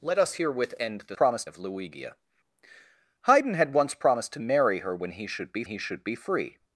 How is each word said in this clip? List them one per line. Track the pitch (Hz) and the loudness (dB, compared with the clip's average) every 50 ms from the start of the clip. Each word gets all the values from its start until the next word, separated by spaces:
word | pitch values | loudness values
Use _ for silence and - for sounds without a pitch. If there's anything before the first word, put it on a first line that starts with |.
| 139 | -2
Let | 156 180 | 0 2
us | 196 185 - - | 2 2 2 0
herewith | - 170 151 135 123 123 120 - - | -2 -2 -2 0 -2 -2 -4 -2 -6
end | 117 113 107 98 | -6 -6 -6 -10
the | - - | -10 -14
promised | 101 - 151 127 117 113 - | 0 2 4 4 4 0 -8
of | - 78 | -10 -12
Luigia. | 85 90 95 95 95 95 82 71 69 65 62 - _ _ _ _ _ _ _ _ _ _ - - - _ _ _ _ _ _ _ _ | -10 -10 -8 -6 -8 -8 -10 -12 -12 -14 -14 -14 _ _ _ _ _ _ _ _ _ _ -20 -20 -20 _ _ _ _ _ _ _ _
Haydn | - - 269 302 277 262 196 | 4 6 6 6 4 0 2
had | 160 160 139 139 | 2 0 4 4
once | 147 143 139 - | 2 2 2 -2
promised | _ - 143 123 117 110 - - | _ 2 2 2 2 -2 -8 -10
to | 143 | -8
marry | 117 117 135 147 139 110 98 87 | -2 0 2 4 4 4 2 0
her | 95 95 90 | -2 -4 -4
when | 87 90 90 | -4 -6 -8
he | 87 - 107 | -6 -10 -10
should | 92 - - - 67 | -10 -8 -10 -10 -8
be | - 107 | -6 -8
he | 120 98 110 | -8 -6 -8
should | 98 - - - - | -10 -6 -8 -8 -6
be | _ 104 117 | _ -6 -6
free. | - - - 190 135 78 58 _ _ _ _ _ | -6 -4 -2 -2 -2 -2 -4 _ _ _ _ _